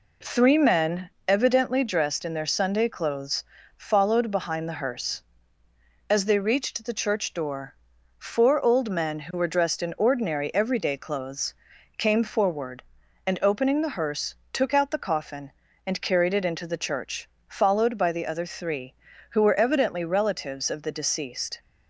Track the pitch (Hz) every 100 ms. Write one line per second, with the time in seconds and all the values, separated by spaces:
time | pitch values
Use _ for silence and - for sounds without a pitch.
0 | _ _ - - 247 302 277 170 160 175
1 | 185 _ - 202 247 254 262 262 254 175
2 | 147 - 170 160 151 - 190 208 233 -
3 | 160 139 139 - - - - _ - 202
4 | 202 226 233 196 175 160 165 147 135 123
5 | - - _ _ _ _ _ _ _ _
6 | _ 208 196 202 196 269 - - - 220
7 | 208 208 - 175 151 135 139 _ _ _
8 | _ _ - - 240 294 240 247 220 180
9 | 160 151 147 180 170 180 170 - 170 -
10 | 220 262 202 147 143 190 226 247 160 139
11 | - 143 131 139 - _ _ - _ -
12 | 220 214 220 - 196 147 127 127 - _
13 | _ _ - 190 202 208 269 285 311 196
14 | 151 147 - - _ - 262 285 277 202
15 | - 156 - 143 139 _ _ _ - 190
16 | - 180 175 202 180 165 170 170 - 135
17 | - - - _ _ - 196 208 233 220
18 | 175 170 160 160 175 - 170 143 131 _
19 | - - - 220 208 - 240 294 226 175
20 | 165 190 214 185 143 135 - 156 151 151
21 | 147 - 135 - - - _ _